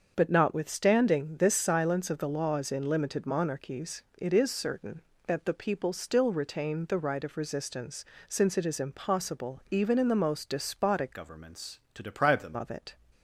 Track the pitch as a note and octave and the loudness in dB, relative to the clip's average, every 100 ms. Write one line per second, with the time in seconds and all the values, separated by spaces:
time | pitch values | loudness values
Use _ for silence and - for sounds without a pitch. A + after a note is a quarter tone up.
0 | _ - E3+ E3+ D3+ D#3 D3+ - G3 A3+ | _ 0 4 6 4 2 -6 2 4 6
1 | A#3+ D3+ D#3 D#3+ F#3+ G#3+ - E3 E3 F3+ | 6 2 0 2 2 4 2 2 2 0
2 | F3+ D#3 D3 D3+ D#3+ D3 C3+ C3+ C#3 D#3 | -2 -4 -2 0 0 -2 -2 -2 0 0
3 | C#3+ C#3+ C3+ C#3 E3+ C3+ - C3 D#3+ - | 0 -4 -2 -2 -2 -4 -8 -10 -8 -12
4 | _ _ F3+ F#3 C4+ - D3 C3 G2+ D#3+ | _ _ 2 4 4 -2 -6 -6 -10 -12
5 | _ _ - E3 - D#3+ - G3+ F3+ F#3 | _ _ -4 -2 0 -2 -4 -2 -2 -4
6 | - A#3+ B3+ E3 D3 E3 D3+ D#3 E3 F#3+ | 0 2 2 0 -2 -4 -2 -4 -2 -2
7 | D3+ C#3 D3 - D3+ C#3+ - C3 B2 - | 0 -2 -4 -6 -4 -4 -6 -10 -10 -12
8 | - - - - G3 F#3 E3 D3 C#3 - | -16 -20 -10 2 2 2 -2 -2 -6 -6
9 | - F#3 - D3+ B2 C3 - G3 G#3 A#3+ | 0 0 0 -6 -6 -8 -2 0 2 2
10 | B3 A3 D#3+ D3+ - C#3 - - G3 F#3+ | 4 2 2 0 -4 -4 -4 -2 0 0
11 | C3 - E2 D#2+ E2 E2+ - - _ - | -2 -8 -14 -14 -16 -14 -16 -16 _ -12
12 | G#2 - C#3+ C3+ E2 A#2 A#2 - - - | -12 2 4 4 0 -8 -8 -10 -12 -20
13 | _ _ | _ _